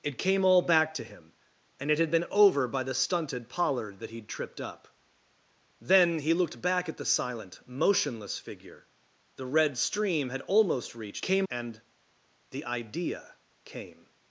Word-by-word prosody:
It 145 -3 -4
came 190 0 +1
all 185 -1 +6
back 160 -2 +3
to - - -4
him, 85 -8 -18 0.5
and 145 +2 -1
it 150 - +3
had 165 -2 +2
been 165 0 +2
over 195 -11 +5
by 130 +1 -2
the 130 0 -4
stunted 135 -8 -1
pollard 120 - -2
that 115 - -8
he'd 115 -1 -11
tripped - - -7
up. - - -9 0.9
Then 175 -3 +4
he 155 +2 +2
looked 170 -1 -1
back 180 -1 0
at - - -7
the - - -7
silent, 115 -7 -1
motionless 125 - 0
figure, - - -14 0.5
the 130 - -7
red 145 0 +2
stream 170 -4 0
had 135 +1 -5
almost 190 - +1
reached 110 -3 -8
came, 190 +1 +1
and 120 -2 -7 0.7
the - - -6
Idea 120 +7 -5 0.3
came. - - -13
145 Hz, 165 wpm, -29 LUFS, 120-175 Hz, 0.9 s, all